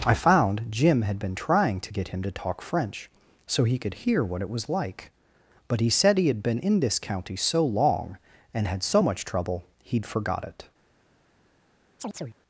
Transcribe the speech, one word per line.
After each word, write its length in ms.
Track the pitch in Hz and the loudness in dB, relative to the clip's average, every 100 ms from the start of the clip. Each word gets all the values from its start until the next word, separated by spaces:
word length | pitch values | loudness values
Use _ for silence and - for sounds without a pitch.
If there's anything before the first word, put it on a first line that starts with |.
I 120 | 120 | 2
found 500 | - 165 180 104 104 113 | 4 6 6 4 0 -4
Jim 320 | 107 160 135 | 2 4 4
had 160 | 104 98 | 0 -2
been 160 | 101 | -4
trying 440 | 92 - 180 170 92 | -6 0 2 2 -2
to 120 | - | -6
get 160 | 101 90 | -6 -4
him 140 | 95 | -4
to 100 | 95 | -6
talk 300 | - 92 - | -4 -6 -6
French, 480 | - 170 104 - - _ _ _ - | -4 -2 -2 -8 -18 _ _ _ -4
so 180 | - | 0
he 140 | 117 127 | 2 0
could 140 | 104 | -4
hear 320 | - 240 220 | -4 0 0
what 160 | 98 90 | 0 -4
it 80 | 95 | -4
was 220 | 117 - | -6 -4
like; 420 | 185 107 - - _ _ _ _ _ _ | -4 -4 -10 -20 _ _ _ _ _ _
but 140 | 117 | 0
he 80 | 117 | 2
said 260 | - 196 196 | 4 4 4
he 120 | 170 | 2
had 140 | 110 | 0
been 160 | 120 117 | -2 -2
in 220 | 196 208 | 2 2
this 180 | 123 - | 2 -2
county 380 | - 98 - 95 | -4 -6 -6 -2
so 300 | - 165 151 | 0 2 2
long, 500 | 104 139 101 85 95 _ - _ | 2 2 0 -6 -14 _ -20 _
and 120 | 117 98 | -2 -2
had 160 | 95 | 0
so 200 | - 202 | 2 4
much 240 | 180 92 | 4 -2
trouble, 400 | - 92 90 87 - _ | -4 -2 -2 -4 -8 _
he'd 240 | - 120 104 | -4 -2 0
forgot 380 | 110 104 87 | -4 -2 -4
it. 240 | - - - _ _ _ _ _ _ _ _ _ _ _ _ _ 214 - 131 - | -6 -14 -20 _ _ _ _ _ _ _ _ _ _ _ _ _ -10 -8 -12 -12